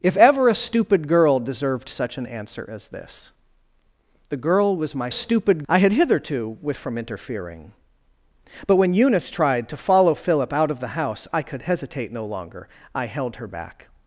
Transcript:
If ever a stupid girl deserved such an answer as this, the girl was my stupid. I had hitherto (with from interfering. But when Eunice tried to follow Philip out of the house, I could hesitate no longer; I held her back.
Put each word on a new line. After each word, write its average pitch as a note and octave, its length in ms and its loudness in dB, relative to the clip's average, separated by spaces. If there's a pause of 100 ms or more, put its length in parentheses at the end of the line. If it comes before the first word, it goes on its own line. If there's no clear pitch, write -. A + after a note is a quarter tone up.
If F3+ 160 0
ever B3+ 320 8
a G#3+ 60 4
stupid G3+ 520 0
girl D#3 320 6
deserved B2+ 480 -4
such - 300 -6
an B2+ 80 -6
answer A2 460 -10
as G#2+ 160 -14
this, - 440 -16 (960)
the C#3+ 80 -4
girl F#3+ 380 2
was D#3 200 -4
my B2+ 160 -4
stupid. G3 560 0
I F3+ 100 2
had G3 140 6
hitherto D3+ 680 0
(with D3 160 -4
from A#2+ 200 -8
interfering. G2 760 -10 (960)
But F#3+ 100 4
when F#3 160 4
Eunice A3 380 2
tried B2+ 380 0
to D3 80 -10
follow F#3 360 4
Philip D3 400 0
out D3+ 180 0
of B2+ 100 -6
the A#2+ 80 -6
house, A#2+ 440 -6
I D#3+ 80 0
could C3+ 220 -10
hesitate C#3 500 -4
no A2+ 140 -6
longer; F#2 420 -10 (260)
I B2+ 120 -4
held B2 300 -6
her A2+ 100 -10
back. E2+ 400 -12 (200)